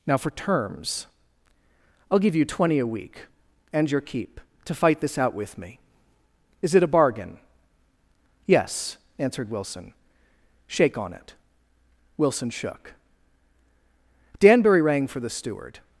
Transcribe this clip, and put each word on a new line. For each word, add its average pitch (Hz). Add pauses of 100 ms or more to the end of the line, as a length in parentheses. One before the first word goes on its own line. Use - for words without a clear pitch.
"Now 139
for 147
terms. - (1000)
I'll 196
give 196
you 156
twenty 160
a 120
week 110 (440)
and 156
your 139
keep - (260)
to -
fight 160
this -
out 131
with 101
me. 90 (840)
Is 170
it 180
a 175
bargain?" 117 (1080)
"Yes," - (220)
answered 127
Wilson. 98 (760)
"Shake -
on 98
it." - (840)
Wilson 131
shook. - (1500)
Danbury 202
rang 143
for 135
the 117
steward. - (220)